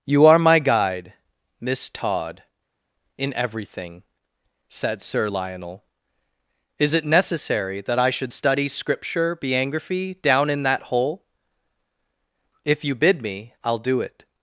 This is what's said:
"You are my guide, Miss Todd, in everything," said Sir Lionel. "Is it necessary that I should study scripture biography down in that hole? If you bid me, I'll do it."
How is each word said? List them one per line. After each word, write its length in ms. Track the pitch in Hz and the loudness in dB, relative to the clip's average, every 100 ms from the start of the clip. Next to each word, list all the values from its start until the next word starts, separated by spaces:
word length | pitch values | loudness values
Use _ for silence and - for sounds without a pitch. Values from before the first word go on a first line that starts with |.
"You 200 | - 143 | 0 6
are 140 | 156 165 | 8 8
my 200 | 165 165 | 6 4
guide, 540 | 131 113 98 92 85 _ _ _ _ _ | 4 2 0 -4 -12 _ _ _ _ _
Miss 300 | 120 131 - | -6 -2 -4
Todd, 540 | - 110 92 82 85 _ _ _ _ _ _ _ - | -4 -4 -2 -4 -12 _ _ _ _ _ _ _ -8
in 160 | 139 | -6
everything," 680 | 120 123 110 101 - 87 85 _ _ _ _ _ _ _ | -4 -6 -6 -10 -10 -12 -14 _ _ _ _ _ _ _
said 320 | - 120 107 | -4 -4 -4
Sir 300 | - 127 107 | -4 -2 -2
Lionel. 560 | 98 92 92 87 95 _ _ _ _ _ _ _ _ _ _ | -4 -6 -8 -12 -14 _ _ _ _ _ _ _ _ _ _
"Is 140 | 147 | 0
it 120 | 160 | 0
necessary 760 | 151 160 - 165 - 113 95 98 | 2 2 2 -2 -2 -2 -2 -6
that 180 | 98 120 | -2 0
I 100 | 127 | 0
should 220 | - 127 | -2 -4
study 380 | - 139 135 143 | -2 0 0 0
scripture 680 | - - 139 - 175 165 | -2 0 -4 -4 -2 -2
biography 800 | 170 135 127 135 156 - 185 190 | -4 -2 -2 -2 -4 -4 -6 -6
down 340 | 185 143 131 147 | -2 2 2 2
in 140 | 143 | 0
that 200 | 139 131 | 0 -2
hole? 420 | - 123 131 185 _ _ _ _ _ _ _ _ _ _ _ _ _ _ | -2 -2 -2 -4 _ _ _ _ _ _ _ _ _ _ _ _ _ _
If 220 | 147 151 | -2 -2
you 100 | 147 | -2
bid 280 | 123 160 175 | 2 2 2
me, 320 | 110 95 117 _ | -4 -8 -12 _
I'll 160 | 117 117 | -2 -2
do 220 | 123 127 | 0 0
it." 240 | 98 _ _ _ | -2 _ _ _